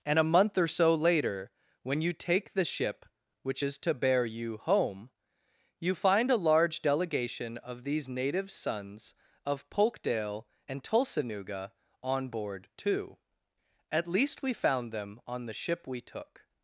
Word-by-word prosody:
And 150 +1 +2
a 160 - +8
month 185 +6 +5
or 175 -2 +5
so 165 0 +5
later 150 - +2 0.3
when 140 +4 -1
you 170 +2 +1
take 175 +4 0
the 190 -2 +2
ship - - -1 0.4
which 135 +2 -2
is 140 0 +1
to 165 - +1
bear 130 -2 +3
you 115 0 -5
home, 125 - 0 0.7
you 180 +2 +1
find 200 +8 +4
a 220 -8 +3
large 160 +1 +4
delegation 135 -7 0
of 125 0 -11
these 145 -1 -2
native 140 +10 -2
sons 105 - -4 0.3
of 145 -1 -3
Polkdale 110 - 0 0.2
and 135 0 -7
Tulsanooga 110 - -1 0.3
on 130 0 -2
board, 105 -5 -6
too. - - -2 0.7
At 160 +3 +1
least 215 +12 +2
we 265 -2 0
found 125 - 0
them 105 +1 -7
on 125 0 -6
the 110 - -6
ship 170 +9 -2
we 125 -2 -6
took. - - -14
140 Hz, 155 wpm, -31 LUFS, 115-170 Hz, 0.7 s, a